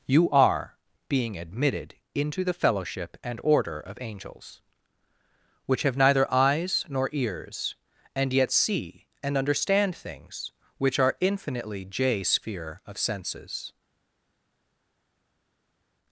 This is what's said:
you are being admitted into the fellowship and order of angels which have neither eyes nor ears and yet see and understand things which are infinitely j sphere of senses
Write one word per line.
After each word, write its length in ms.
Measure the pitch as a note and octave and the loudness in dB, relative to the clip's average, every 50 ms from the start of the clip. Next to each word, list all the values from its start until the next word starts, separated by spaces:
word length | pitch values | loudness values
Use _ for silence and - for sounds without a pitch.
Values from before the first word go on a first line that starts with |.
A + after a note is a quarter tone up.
| _ | _
you 220 | - B2+ D#3 F3 - | 4 6 6 6 6
are 460 | - C#3 C3 G#2 E2+ D2+ - - _ _ _ _ _ _ _ _ | 6 6 6 6 4 0 -4 -8 _ _ _ _ _ _ _ _
being 280 | C#3+ C3 A#2+ A2+ G#2 | -2 0 0 -2 -6
admitted 560 | E2 F2 E2 F#2 A#2 C#3+ C#3+ G#2 E2+ D2+ - - _ _ _ _ | -8 -8 -8 -4 0 0 0 0 -2 -8 -10 -16 _ _ _ _
into 280 | C#3+ C#3+ D3+ - F#3 F#3 | -2 -2 -2 -2 -2 -2
the 120 | F3+ F3 | -2 -2
fellowship 640 | - - C3+ G#2+ G2 F2+ - - G2 F2 - - - - | 2 2 2 2 2 -2 -4 -6 -6 -8 -8 -10 -10 -8
and 160 | A#2+ A#2+ - - | -8 -8 -2 2
order 360 | D3+ D3+ C3+ - - D#2 D2+ | 4 4 4 2 0 -6 -8
of 220 | - - G#2 - | -8 -10 -12 -10
angels 580 | B2+ A2+ G#2+ F#2+ - - - - - - - _ _ _ _ _ _ _ _ _ _ _ _ _ _ _ _ _ _ _ _ _ _ | -10 -10 -10 -10 -12 -12 -14 -14 -18 -20 -20 _ _ _ _ _ _ _ _ _ _ _ _ _ _ _ _ _ _ _ _ _ _
which 160 | - C3 - - | -2 -2 0 0
have 120 | C#3 A#2+ | -2 2
neither 360 | C3+ C3+ C3+ C#3 C3+ C3+ - - | 4 4 4 6 4 2 2 4
eyes 500 | C3 C3+ C#3 C#3+ D#3+ F3 F#3+ - - - - | 2 4 4 2 0 -2 -2 -4 -4 -4 -4
nor 220 | C#3 C3+ C3 C3 - | -4 -2 -2 -2 -2
ears 640 | D3 B2+ G#2+ F#2 D#2+ - - - - - - - _ _ _ _ _ _ _ _ | -2 -2 -2 -4 -6 -10 -10 -10 -8 -8 -8 -8 _ _ _ _ _ _ _ _
and 180 | C3+ C3+ C3 B2+ | -2 -2 2 4
yet 180 | C3 C3 - | 2 2 4
see 540 | - - - - G#3 D3+ F#2+ E2 - - _ _ _ _ | 2 0 2 2 0 -2 -2 -6 -12 -18 _ _ _ _
and 140 | - C#3 C#3+ | -4 0 0
understand 580 | C#3 C3+ C#3 C#3+ - - - G3 G3+ G#3 F#3+ E3+ | 0 2 2 0 0 2 2 2 2 2 0 -4
things 580 | - - F#2+ D2+ C2+ D#2 - - - - - _ _ _ _ _ _ | -6 -10 -10 -10 -10 -14 -16 -12 -10 -10 -12 _ _ _ _ _ _
which 200 | C3 C3+ - - | 0 2 4 4
are 200 | C3 C3 - _ | 2 2 2 _
infinitely 640 | F3 F#3+ G3+ F#3+ - - B2+ B2 - G#2+ G#2 G2 F#2+ | 0 0 0 0 -4 -4 -4 -4 -4 -4 -6 -6 -6
j 400 | G2+ - - C3 C3 A#2 G2 F2+ | -6 -2 0 2 2 2 2 0
sphere 560 | - - - - A2+ G#2 F2 E2 D#2+ D#2 - _ | 0 -2 -2 -2 -6 -6 -4 -6 -8 -10 -10 _
of 100 | - G2 | -14 -8
senses 760 | - - - G#2 G2 F2+ - - C#2 - - - - - - _ _ _ _ _ _ _ _ _ _ _ _ _ _ _ _ _ _ _ _ _ _ _ _ _ _ _ _ _ _ _ _ _ _ _ _ _ _ _ _ _ _ _ _ _ _ _ _ | -4 -4 -4 -4 -4 -6 -8 -10 -10 -12 -10 -10 -10 -10 -12 _ _ _ _ _ _ _ _ _ _ _ _ _ _ _ _ _ _ _ _ _ _ _ _ _ _ _ _ _ _ _ _ _ _ _ _ _ _ _ _ _ _ _ _ _ _ _ _